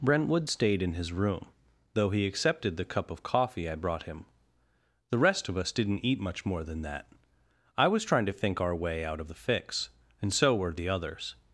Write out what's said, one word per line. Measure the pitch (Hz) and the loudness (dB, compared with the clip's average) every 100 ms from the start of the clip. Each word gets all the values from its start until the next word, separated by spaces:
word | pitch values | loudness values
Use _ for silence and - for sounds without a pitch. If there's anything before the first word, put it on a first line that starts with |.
Brentwood | 131 151 147 170 156 | 4 4 4 0 0
stayed | - 110 98 | 2 2 4
in | 90 | 0
his | 85 85 | -2 -4
room, | 87 101 95 - _ _ _ _ | 0 0 -2 -8 _ _ _ _
though | 110 101 | 0 2
he | 101 | 2
accepted | 98 - 160 156 107 82 | 0 2 0 0 -4 -4
the | |
cup | 90 - 87 | -2 -4 -4
of | 80 | -10
coffee | - 123 123 - 82 | 0 0 0 -4 -6
I | |
brought | 80 87 82 | -4 -4 -4
him. | - 78 - _ _ _ _ _ _ _ _ | -6 -12 -16 _ _ _ _ _ _ _ _
The | 120 | 2
rest | 175 190 - | 2 2 -4
of | 90 | -4
us | 90 | -2
didn't | - 104 101 | 0 0 0
eat | 123 135 | 0 0
much | 95 - | -2 -4
more | 101 87 | -4 -4
than | 80 80 | -4 -6
that. | 76 71 - - _ _ _ _ _ - | -6 -8 -12 -20 _ _ _ _ _ 2
I | 156 | 2
was | 214 | 2
trying | - 131 98 | 2 2 2
to | |
think | 95 104 90 | 0 0 2
our | 90 | 0
way | 87 85 80 | 0 0 -2
out | 80 78 | -2 -4
of | 78 | -8
the | |
fix, | 82 - 107 - - - _ _ _ | -6 -2 -2 -2 -8 -8 _ _ _
and | 101 | -2
so | - 143 | 4 4
were | 113 90 | 4 0
the | 82 87 | -2 -2
others. | 95 82 - - - _ | -2 -2 -8 -14 -14 _